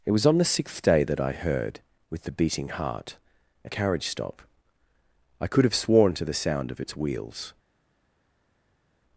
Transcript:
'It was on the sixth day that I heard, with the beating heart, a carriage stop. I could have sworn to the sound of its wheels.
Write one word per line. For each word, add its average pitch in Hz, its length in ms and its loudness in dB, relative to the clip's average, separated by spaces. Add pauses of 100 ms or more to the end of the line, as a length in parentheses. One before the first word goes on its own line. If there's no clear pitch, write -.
'It 104 60 0
was 107 140 2
on 156 120 6
the 175 80 4
sixth - 360 -4
day 80 220 6
that 69 180 -2
I 67 100 -2
heard, 67 480 -4 (300)
with 82 140 -8
the - 80 -8
beating 76 380 -2
heart, 62 480 -8 (460)
a - 60 -18
carriage 98 400 -2
stop. - 360 -8 (960)
I - 60 -2
could 135 180 4
have 107 100 0
sworn 107 400 6
to 80 100 -6
the 73 100 -4
sound 69 360 -2
of 64 100 -10
its - 140 -8
wheels. 60 580 -6 (1600)